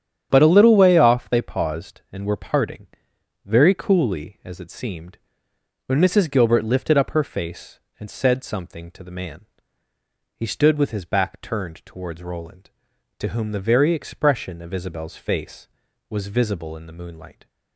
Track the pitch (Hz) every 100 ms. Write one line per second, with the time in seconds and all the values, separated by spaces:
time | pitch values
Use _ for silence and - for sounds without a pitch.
0 | _ _ _ 135 156 185 233 214 185 175
1 | 120 123 - 120 - 95 82 78 - _
2 | _ 98 101 104 - 147 107 92 104 _
3 | _ _ _ _ 98 113 160 190 - 185
4 | 127 82 78 _ - 87 85 - - 85
5 | 87 - _ _ _ _ _ _ - 131
6 | 180 208 165 135 117 117 110 127 - 143
7 | 135 156 147 101 85 87 - _ _ _
8 | 104 - 131 127 - 101 87 85 85 -
9 | 90 90 90 73 107 _ _ _ _ _
10 | _ _ _ _ 113 - 151 151 143 107
11 | 87 98 92 - - 107 90 80 - 92
12 | 90 85 87 87 82 - _ _ _ _
13 | _ _ 107 110 107 104 98 123 151 165
14 | - - 147 131 - 85 85 92 90 80
15 | 80 - - 90 76 - _ _ _ _
16 | _ 107 98 107 113 92 80 80 82 82
17 | 87 80 78 _ _ _ _